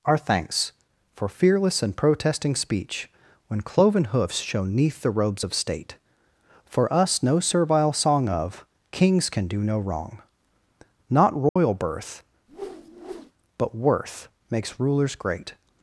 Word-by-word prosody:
Our 150 +1 +4
thanks 120 - -1 0.4
for 100 - -4
fearless 185 - +3
and 100 -5 -2
protesting 150 0 +1
speech 105 -6 -4 0.4
When 110 -1 -4
cloven 185 - +4
hoofs 125 -3 -1
show 105 -4 -3
'neath 130 +11 0
the 125 - +1
robes 105 -2 -1
of 95 - -6
state. - - -4 0.7
For - - 0
us 185 -1 +3
no 150 +7 +3
servile 155 -4 +3
song 145 -6 +2
of 85 +1 -5 0.3
'Kings 185 -2 +3
can 100 -6 -3
do 105 +3 -4
no 110 +1 -1
wrong.' 95 -5 -7 0.9
Not - - +5
royal 150 +4 +2
birth, - - -7 1.3
but 120 - -2
worth, 130 +6 -1 0.2
makes 110 -3 -5
rulers 140 +1 +1
great. - - -6
140 Hz, 135 wpm, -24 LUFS, 105-155 Hz, 1.3 s, Not